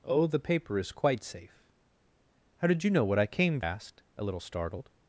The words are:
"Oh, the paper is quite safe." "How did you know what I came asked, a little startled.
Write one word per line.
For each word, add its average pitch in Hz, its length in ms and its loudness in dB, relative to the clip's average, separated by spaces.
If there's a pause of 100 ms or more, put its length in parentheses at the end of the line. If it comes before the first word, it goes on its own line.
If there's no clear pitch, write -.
"Oh, 151 220 2
the 156 140 0
paper 156 400 0
is - 120 -4
quite 135 320 0
safe." - 480 -18 (840)
"How 175 100 0
did 175 160 2
you 202 60 2
know 165 160 4
what 98 140 4
I 104 80 4
came 165 340 0
asked, 110 440 -6 (120)
a - 80 -6
little 95 160 -4
startled. 85 520 -6 (180)